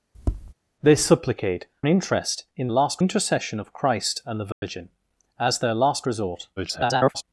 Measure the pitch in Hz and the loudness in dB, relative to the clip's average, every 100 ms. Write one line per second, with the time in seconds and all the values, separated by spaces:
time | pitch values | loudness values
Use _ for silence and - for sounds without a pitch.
0 | _ - - - - - _ _ 143 147 | _ -4 -4 -4 -14 -20 _ _ 4 4
1 | - 165 - 117 101 90 - _ 139 185 | 6 4 2 -2 -2 -4 -8 _ 2 2
2 | - 110 - - _ - 127 117 143 - | 2 -2 -2 -8 _ -6 0 2 0 2
3 | 185 208 - 147 - 107 98 - 143 107 | 0 0 0 -2 -2 -8 -8 -2 0 0
4 | - - - 110 101 - 98 92 90 _ | -2 -6 -6 -6 -6 -6 -8 -10 -14 _
5 | _ _ _ _ 120 - 123 113 135 139 | _ _ _ _ -2 0 0 2 2 2
6 | 131 110 98 87 - - 92 - 120 131 | -2 -2 -4 -6 -10 -8 -8 -2 0 2
7 | 131 - - | 2 0 -14